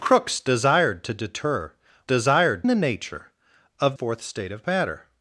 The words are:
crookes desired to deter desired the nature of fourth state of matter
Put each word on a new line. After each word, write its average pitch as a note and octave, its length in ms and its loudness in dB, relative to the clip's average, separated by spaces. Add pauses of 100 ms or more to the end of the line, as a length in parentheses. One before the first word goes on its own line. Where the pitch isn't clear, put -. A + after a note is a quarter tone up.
crookes - 420 2
desired C3 640 2
to A#2 80 -6
deter G#2 600 -6 (320)
desired C3 600 2
the B3 80 4
nature A#2+ 560 -4 (480)
of C#3 160 2
fourth A#2 300 -6
state F#2+ 280 -8
of G#2 160 -10
matter E3 400 -2 (140)